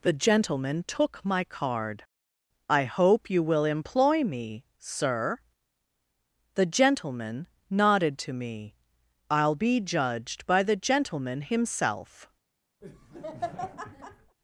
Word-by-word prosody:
'The 175 - +3
gentleman 155 -4 +1
took 295 -6 -2
my 190 -1 0
card. 115 - -5 0.7
I 145 -2 +4
hope 195 - +3
you 180 -3 +2
will 155 -2 +2
employ 260 - +2
me, 120 - -6
sir. - - -2 1.2
The 190 - +4
gentleman 160 - +1 0.2
nodded 200 -7 +4
to 140 - -6
me. 115 -4 -9 0.5
I'll 150 0 +3
be 240 +9 +2
judged 130 - -3
by 185 +2 +5
the 215 +2 +2
gentleman 175 - -1
himself. 230 +9 -3
165 Hz, 100 wpm, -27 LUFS, 135-210 Hz, 1.2 s, by